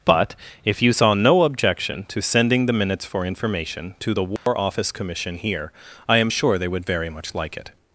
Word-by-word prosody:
But, - - +3 0.3
if 105 +1 0
you 120 0 +6
saw 110 -2 +5
no 130 - +6
objection 140 -7 0
to - - -5
sending 125 +2 +3
the 120 - +2
Minutes 95 -3 -1
for 95 -2 -4
information 90 -3 -5
to 110 - -2
the 105 -3 -1
War 110 +6 -2
Office 100 -2 -2
Commission 85 -1 -6
here, 100 +2 -4 0.4
I 115 0 +6
am 115 0 +3
sure 115 -4 +2
they 90 0 -3
would 90 0 -5
very 85 -3 -2
much 80 -1 -10
like - - -6
it. - - -13
100 Hz, 205 wpm, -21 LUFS, 90-115 Hz, 0.4 s, you